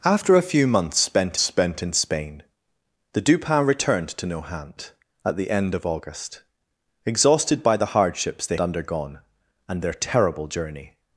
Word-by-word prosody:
After 195 +1 +5
a 180 - +7
few 165 -6 +2
months 95 - +1
spent 90 -3 +2
spent 90 -1 +1
in 90 -1 -6
Spain, 75 -1 -1 0.7
the - - -1
Dupins 155 -2 +3
returned 115 - +1
to - - -8
Nohant 80 -3 -10 0.3
at - - -2
the 95 +1 -4
end 100 -3 -1
of 90 -1 -5
August, 80 -2 -8 0.6
exhausted 145 +7 +4
by 110 -2 +3
the 105 - 0
hardships - - 0
they - - -3
undergone 85 -4 -5 0.5
and 90 -2 -6
their - - -2
terrible 75 - 0
journey. 75 -3 -9
90 Hz, 150 wpm, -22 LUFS, -, 0.7 s, a